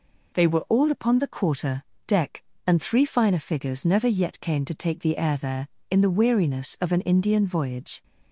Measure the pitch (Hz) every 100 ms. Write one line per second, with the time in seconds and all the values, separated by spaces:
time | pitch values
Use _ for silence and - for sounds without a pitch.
0 | _ _ _ - 170 160 - 233 302 294
1 | 233 247 277 - 175 139 143 135 _ -
2 | - 196 165 - _ - - 175 - 240
3 | 285 - 214 180 - 151 135 131 170 202
4 | 247 190 180 - - 151 139 156 175 160
5 | 156 156 160 143 135 131 143 - - 190
6 | 196 180 240 233 156 131 131 - 170 180
7 | 185 185 202 214 196 170 131 123 - -
8 | _ _ _